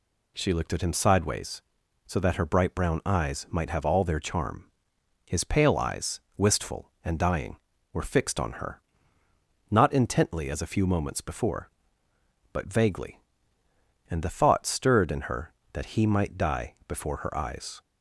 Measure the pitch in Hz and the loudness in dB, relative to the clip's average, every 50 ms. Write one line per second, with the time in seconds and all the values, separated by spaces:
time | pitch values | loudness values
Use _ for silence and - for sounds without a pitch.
0 | _ _ _ _ _ _ _ - - 98 87 82 82 - 90 82 92 85 82 - | _ _ _ _ _ _ _ -4 -2 0 0 0 0 -2 -2 -2 0 -2 -2 2
1 | - 110 95 92 80 76 58 50 50 - - - _ _ _ _ _ _ _ _ | 4 6 4 4 4 -2 -6 -6 -8 -10 -14 -14 _ _ _ _ _ _ _ _
2 | _ - - 101 90 110 113 - 87 78 - 92 92 90 _ - 92 85 80 78 | _ -4 -2 0 2 2 2 0 0 2 4 4 4 4 _ 0 0 0 0 -2
3 | _ 95 98 87 78 71 69 - - - - 85 80 - - 80 71 73 82 95 | _ 0 0 0 0 -2 -4 -8 -8 -4 -4 -4 -2 -2 -4 -2 0 2 2 2
4 | 95 85 82 76 - - - 90 65 - - - - _ _ _ _ _ _ _ | 2 2 0 -2 -4 -4 -4 -4 -4 -4 -8 -12 -16 _ _ _ _ _ _ _
5 | _ _ _ _ _ _ - 85 - _ - 151 151 143 95 62 62 58 50 50 | _ _ _ _ _ _ -4 -4 -2 _ 2 4 4 4 2 2 -2 -4 -4 -6
6 | - - - - _ _ _ - 95 107 - - - - - - - _ _ _ | -8 -8 -8 -10 _ _ _ 2 2 2 2 2 -2 -6 -8 -10 -10 _ _ _
7 | _ 87 82 76 87 87 90 78 58 50 - _ _ _ _ _ _ _ - 82 | _ -4 -2 2 2 2 2 0 -2 -6 -12 _ _ _ _ _ _ _ -6 -6
8 | - - - 139 - - - - 65 57 - - - - - _ _ _ _ _ | -6 0 0 0 0 0 -4 -4 -4 -4 -6 -8 -10 -10 -10 _ _ _ _ _
9 | _ _ _ _ _ _ _ _ _ _ _ _ _ _ 104 110 131 147 - 139 | _ _ _ _ _ _ _ _ _ _ _ _ _ _ 4 4 4 6 4 2
10 | 120 - - 160 165 - - 82 73 67 73 80 85 - - 101 95 92 92 85 | 2 4 2 0 0 2 0 -4 -4 -4 -4 -4 -6 -4 0 0 2 2 2 0
11 | 73 67 - - - - - - - 104 69 - - _ _ _ _ _ _ _ | 0 -4 -6 -8 -8 -8 -6 -2 -2 -2 -2 -4 -8 _ _ _ _ _ _ _
12 | _ _ _ _ _ _ _ _ _ _ _ - - - - 117 113 107 87 - | _ _ _ _ _ _ _ _ _ _ _ -8 -8 -2 2 2 2 2 2 -2
13 | - - - _ _ _ _ _ _ _ _ _ _ _ _ _ _ _ _ _ | -10 -12 -14 _ _ _ _ _ _ _ _ _ _ _ _ _ _ _ _ _
14 | _ _ 87 82 78 85 - - 147 143 - - - - - - - 131 127 110 | _ _ -4 -2 -2 -4 0 2 4 4 4 4 2 -4 -6 0 4 4 6 6
15 | 90 76 78 71 - - 62 62 85 - _ _ _ _ - - - - - 113 | 4 2 0 -6 -4 -6 -6 -6 -8 -12 _ _ _ _ -10 -8 -8 -4 0 2
16 | 107 107 104 101 101 - - 92 92 78 67 62 58 - _ _ _ - - - | 2 4 4 2 0 -2 -2 -2 -2 0 0 -2 -6 -10 _ _ _ -10 -10 -6
17 | - 76 71 - - - - - 76 - - - - - - - _ _ _ _ | -6 -6 -6 -4 -6 -6 -6 -4 -6 -6 -8 -10 -12 -14 -14 -16 _ _ _ _